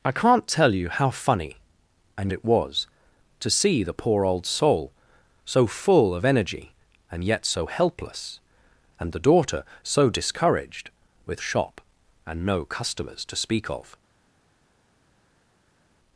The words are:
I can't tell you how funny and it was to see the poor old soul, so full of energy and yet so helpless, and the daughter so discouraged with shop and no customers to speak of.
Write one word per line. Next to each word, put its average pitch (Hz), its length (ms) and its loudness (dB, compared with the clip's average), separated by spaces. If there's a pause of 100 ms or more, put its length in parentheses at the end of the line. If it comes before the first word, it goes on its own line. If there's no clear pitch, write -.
I 135 80 0
can't 233 360 4
tell 147 260 4
you 87 160 -2
how 135 220 0
funny 87 500 -2 (560)
and 98 140 -2
it 92 140 -6
was 90 420 0 (520)
to - 100 -4
see 175 340 2
the 82 100 -4
poor 104 320 0
old 92 200 0
soul, 92 480 0 (500)
so 127 240 2
full 117 480 4
of 90 80 -4
energy 127 500 0 (380)
and 85 140 -6
yet 107 200 0
so - 220 -2
helpless, - 720 -4 (600)
and 85 120 -4
the 82 80 -8
daughter 135 440 2 (200)
so 143 260 2
discouraged 87 840 -2 (360)
with - 140 -8
shop - 420 -4 (460)
and 82 200 -8
no 92 180 0
customers - 640 -10
to - 100 -12
speak - 340 -4
of. - 260 -10 (2250)